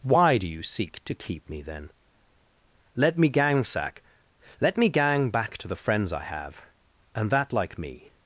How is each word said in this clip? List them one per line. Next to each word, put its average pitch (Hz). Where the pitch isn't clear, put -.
Why 143
do 92
you 80
seek -
to -
keep -
me, 78
then? 73
Let 160
me 165
gang 143
sack -
let 170
me 233
gang 143
back 113
to -
the 104
friends 107
I 73
have, 73
and 107
that 139
like 101
me!" 71